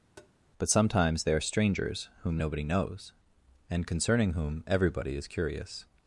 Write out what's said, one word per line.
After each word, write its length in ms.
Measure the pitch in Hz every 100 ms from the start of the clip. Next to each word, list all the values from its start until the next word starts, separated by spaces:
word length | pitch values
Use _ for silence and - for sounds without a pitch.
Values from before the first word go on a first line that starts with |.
| _ - _ _ _ _
But 120 | 90
sometimes 540 | 107 107 98 82 80
they 100 | -
are 80 | 78
strangers 680 | - - 107 90 - - - -
whom 180 | 90 82
nobody 260 | 78 73
knows, 500 | 73 95 - 95 - _ _ _ _ _ _
and 160 | 87 85
concerning 460 | 82 - 117 101
whom 300 | 82 76 78 -
everybody 500 | 95 92 - - 69
is 100 | -
curious. 600 | - 78 71 - - - _